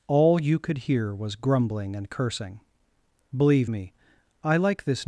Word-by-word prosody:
All 160 +4 +5
you 155 +2 +1
could 165 -4 -4
hear 115 -5 -1
was 105 +1 -7
grumbling 110 -5 -1
and 100 0 -9
cursing. 115 -5 -5 0.8
Believe 140 -3 +4
me, 100 -5 -7 0.5
I 155 +1 +3
like 200 +3 0
this." 135 -4 0
130 Hz, 155 wpm, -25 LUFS, 105-150 Hz, 0.8 s, All